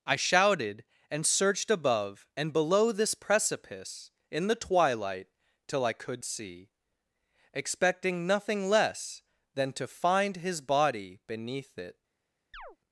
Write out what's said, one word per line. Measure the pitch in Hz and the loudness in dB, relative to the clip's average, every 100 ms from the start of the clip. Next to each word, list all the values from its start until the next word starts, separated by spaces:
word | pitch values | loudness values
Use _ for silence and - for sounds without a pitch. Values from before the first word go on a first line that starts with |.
I | - | 0
shouted | 135 - 180 202 180 107 107 - _ _ | 0 4 6 6 2 -2 -6 -16 _ _
and | 151 | -2
searched | 160 - 196 196 - | 0 2 2 0 0
above | 202 139 110 101 101 _ - | 0 2 2 -2 -10 _ -6
and | 156 | -2
below | 147 156 196 226 | 0 4 4 4
this | 196 214 | 2 -2
precipice | - - 208 - 143 - 98 92 - - _ _ | -2 0 0 2 -4 -10 -14 -14 -16 -18 _ _
in | 151 196 | -4 -2
the | 226 | -2
twilight | - 180 156 117 98 95 - _ _ _ - | 2 4 4 2 -4 -6 -10 _ _ _ -6
till | 143 | 0
I | 120 | 0
could | 113 - 123 | -2 -8 -8
see, | - - 101 87 98 _ _ _ _ _ _ _ _ | -8 -10 -10 -14 -20 _ _ _ _ _ _ _ _
expecting | 139 - - 180 180 185 180 175 | -8 -6 0 0 0 -4 -2 0
nothing | 202 208 208 190 | 0 0 -2 2
less | 214 139 - - - _ _ _ | 2 2 -2 -14 -14 _ _ _
than | 139 135 | -4 -4
to | - 131 | -4 -10
find | - 175 190 202 180 | -2 2 2 0 -4
his | 185 165 | -6 -6
body | 135 139 151 113 95 92 - | 0 2 2 0 -12 -18 -12
beneath | 113 117 135 131 - | -8 -6 -8 -10 -14
it. | 87 - _ _ _ _ _ - 605 349 _ | -14 -14 _ _ _ _ _ -18 -18 -20 _